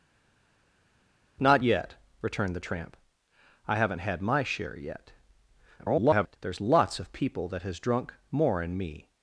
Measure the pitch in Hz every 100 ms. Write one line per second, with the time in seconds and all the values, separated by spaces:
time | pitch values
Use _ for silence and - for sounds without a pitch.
0 | _ _ _ _ _ _ _ _ _ _
1 | _ _ _ - 131 143 123 92 - -
2 | _ _ 110 - 98 87 - 90 82 -
3 | _ _ _ _ _ _ - 107 110 87
4 | 98 85 98 143 127 - - - 71 -
5 | - - _ _ _ _ _ - - -
6 | 123 104 95 _ 101 90 101 156 98 -
7 | 95 - 131 101 87 90 98 90 123 120
8 | 123 - _ 135 151 90 85 92 87 76
9 | _ _